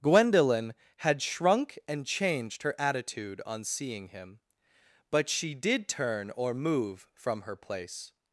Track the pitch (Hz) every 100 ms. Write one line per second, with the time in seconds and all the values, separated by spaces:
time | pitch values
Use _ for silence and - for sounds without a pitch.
0 | 143 190 233 196 139 113 113 - _ _
1 | 160 143 - - 175 220 285 - - 151
2 | 139 - 196 147 113 - 151 - 143 135
3 | - - 101 98 - 110 104 - 135 107
4 | 95 95 92 104 _ _ _ _ _ _
5 | _ 151 151 - 165 139 175 254 208 -
6 | 127 107 101 120 123 123 156 147 104 92
7 | - _ 127 110 101 98 - 98 87 -
8 | - _ _